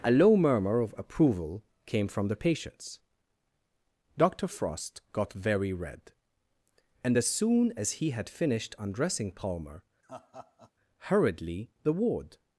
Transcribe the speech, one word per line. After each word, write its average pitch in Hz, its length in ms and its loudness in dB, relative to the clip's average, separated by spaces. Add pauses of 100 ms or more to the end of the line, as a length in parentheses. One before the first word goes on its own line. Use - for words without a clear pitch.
A 120 60 0
low 175 260 8
murmur 120 460 4
of 107 160 -4
approval 98 640 0 (240)
came 104 220 0
from 101 200 -2
the 104 80 0
patients. - 640 -6 (1160)
Doctor 180 300 2
Frost - 540 -6 (120)
got 104 180 -2
very 98 420 0
red 85 400 -10 (920)
and 123 140 2
as 117 120 2
soon 233 500 2
as - 220 -4
he 156 120 0
had 113 180 -6
finished 123 500 -2
undressing 107 520 -4
Palmer, 80 520 -8 (1160)
hurriedly 95 760 -2 (120)
the 156 100 2
ward. 160 460 -4 (200)